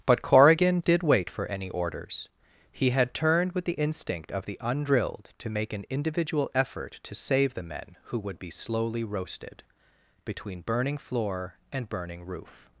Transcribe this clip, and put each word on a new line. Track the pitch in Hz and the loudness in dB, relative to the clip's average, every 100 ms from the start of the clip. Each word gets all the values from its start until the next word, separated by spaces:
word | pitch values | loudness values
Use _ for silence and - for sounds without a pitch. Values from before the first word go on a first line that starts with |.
But | - 120 | 4 2
Corrigan | - 131 143 160 180 180 | 8 8 10 8 4 2
did | 165 170 | 2 2
wait | 151 117 87 | 4 2 2
for | - 95 | -6 -6
any | 98 95 | -4 -4
orders; | 87 85 82 - - - _ _ _ _ | -2 -2 -4 -10 -12 -12 _ _ _ _
he | - 131 | 0 0
had | 131 127 | 2 0
turned | - 156 165 180 | 0 2 2 0
with | 180 | -2
the | 180 | -4
instinct | 160 151 156 - 85 - | -2 -2 -2 -4 -6 -4
of | - | -6
the | - 101 | -4 -6
undrilled | 117 143 143 131 87 - - _ | -4 -2 2 2 2 -4 -16 _
to | 110 | -6
make | 107 110 | -4 -4
an | 101 - | -6 -4
individual | 135 151 156 160 151 139 | -2 -2 -2 -2 -2 0
effort | 131 135 - 69 - | 0 0 -4 -10 -12
to | - | -6
save | 107 - 135 135 | -2 2 4 2
the | 92 | -2
men | 85 73 - - | -8 -10 -12 -20
who | - 117 | -6 -4
would | 98 87 | -4 -8
be | 87 | -10
slowly | - - 113 113 117 | -8 -2 0 0 -2
roasted | 110 101 92 - - - _ _ _ _ _ _ | -2 -4 -4 -8 -12 -16 _ _ _ _ _ _
between | - 101 104 90 | -8 -6 -8 -8
burning | 87 117 131 147 | -2 0 0 -4
floor | - 123 104 92 92 - _ | -4 -2 0 -2 -6 -10 _
and | 135 117 | -8 -4
burning | 98 87 87 | -6 -6 -10
roof. | 87 85 - - - _ | -8 -10 -10 -20 -20 _